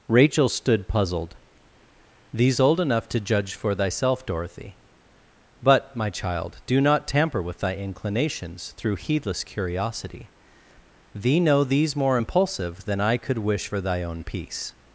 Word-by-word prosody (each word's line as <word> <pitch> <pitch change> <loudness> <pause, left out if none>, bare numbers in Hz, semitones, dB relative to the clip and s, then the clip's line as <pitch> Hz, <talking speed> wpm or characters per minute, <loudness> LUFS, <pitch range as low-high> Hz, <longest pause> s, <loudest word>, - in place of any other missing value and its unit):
Rachel 135 +3 +6
stood 110 -7 +1
puzzled. 90 -4 -2 1.0
"Thee's 125 +3 +3
old 150 +6 +5
enough 125 -10 +1
to 120 - 0
judge 100 -2 -1
for 105 -2 -1
thyself, 125 +7 0
Dorothy. 85 -6 -7 0.9
But, 135 0 +5
my 110 -3 -2
child, 90 -3 -5
do 130 +2 +3
not 145 +1 +3
tamper 150 - +1
with 85 0 -8
thy 95 -1 -2
inclinations 100 - -4
through 105 -4 -2
heedless 115 - -2
curiosity. 100 +3 -5 0.9
Thee 125 +10 +2
know 145 -5 +5
thee's 145 +3 +1
more 135 -3 +2
impulsive 115 - -1
than 100 -2 -2
I 110 +4 +3
could 125 +1 -3
wish 105 -3 -1
for 100 -1 -4
thy 90 -1 -2
own 85 -1 -7
peace." 85 - -7
110 Hz, 145 wpm, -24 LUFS, 95-135 Hz, 1.0 s, Rachel